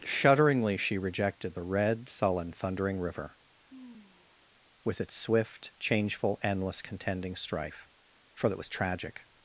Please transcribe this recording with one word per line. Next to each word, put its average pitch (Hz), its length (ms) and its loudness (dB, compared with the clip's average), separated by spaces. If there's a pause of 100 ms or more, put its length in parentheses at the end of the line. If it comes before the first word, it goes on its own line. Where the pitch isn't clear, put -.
Shudderingly 135 720 6
she 101 200 0
rejected 95 580 -2
the 90 80 -8
red, 104 460 0
sullen, 90 460 0
thundering 95 460 -2
river, 85 380 -6 (1500)
with 104 160 -2
its - 160 0
swift, - 640 0
changeful, 104 640 0
endless, 95 360 0
contending 92 540 -6
strife - 540 -6 (460)
for - 160 2
that 95 80 -4
was 87 100 -10
tragic. - 580 -4 (200)